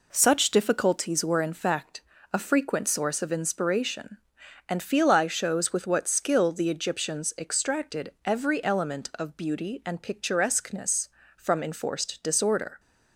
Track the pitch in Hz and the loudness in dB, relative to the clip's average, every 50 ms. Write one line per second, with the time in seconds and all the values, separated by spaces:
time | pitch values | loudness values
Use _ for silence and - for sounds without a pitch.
0 | _ _ - - - 240 285 277 - - - 208 208 - 233 - - 185 175 - | _ _ 2 4 6 6 6 6 2 4 4 4 4 4 0 4 4 2 2 2
1 | - 180 170 160 - 160 170 165 160 160 165 - - 185 165 151 - _ _ - | -2 -2 -2 -2 0 2 2 2 0 -2 -4 -2 0 0 0 0 -4 _ _ -20
2 | _ _ _ - - _ - 196 - - 285 277 277 - - 160 - - - - | _ _ _ -20 -8 _ -4 -4 0 4 2 2 4 2 -4 -2 0 -2 -2 0
3 | 147 147 147 - 180 156 165 160 160 - - - 180 170 180 226 254 - - - | 0 -2 0 -2 -2 -2 -2 -2 -2 -4 -2 0 0 0 2 0 0 -2 -6 -8
4 | - - 208 _ _ _ _ _ - - - - _ - 180 180 - - 269 285 | -12 -16 -18 _ _ _ _ _ -20 -20 -20 -20 _ -4 -4 -4 -2 2 2 4
5 | 330 294 208 160 160 165 - - - 170 165 170 175 - - 180 - 185 175 170 | 6 6 6 6 4 2 -2 -2 0 0 0 0 0 0 -2 -2 0 2 0 0
6 | - - - - - - 285 247 180 170 165 175 170 165 165 156 - 180 170 - | 2 0 -4 -2 0 2 4 4 4 4 2 0 0 -2 0 -2 -4 -4 -4 -4
7 | - - 160 151 156 - - - 165 _ - - - - 269 311 302 _ - 156 | -4 -4 -6 -4 -6 -6 -6 -8 -8 _ -4 -2 -2 0 -2 -2 -4 _ -8 -8
8 | 143 - _ _ _ 190 214 240 269 285 302 - - 202 196 190 170 147 139 139 | -8 -8 _ _ _ -2 -2 0 0 0 0 0 0 0 0 2 0 -2 -4 -6
9 | 131 - - - 160 151 - - 175 156 151 151 160 190 247 - _ 180 175 170 | -8 -10 -8 -8 -8 -8 -6 -6 -4 -4 -2 -2 -4 -8 -8 -8 _ -6 -6 -6
10 | - - 196 - - - 190 170 180 240 247 - - - - 190 - - - - | -6 -8 -8 -6 -4 -2 0 2 2 2 0 -4 -4 -4 -10 -6 -4 -2 -2 -2
11 | - - _ _ - - _ _ - - 170 160 147 156 160 - - - - - | -4 -6 _ _ -20 -20 _ _ 0 0 0 0 0 -6 -6 -4 -4 -4 -4 -4
12 | - - - - - 160 156 - 202 208 214 196 - - - - _ _ _ _ | -6 -8 -8 -6 -4 -2 0 0 2 2 0 0 -2 -8 -14 -18 _ _ _ _
13 | _ _ _ | _ _ _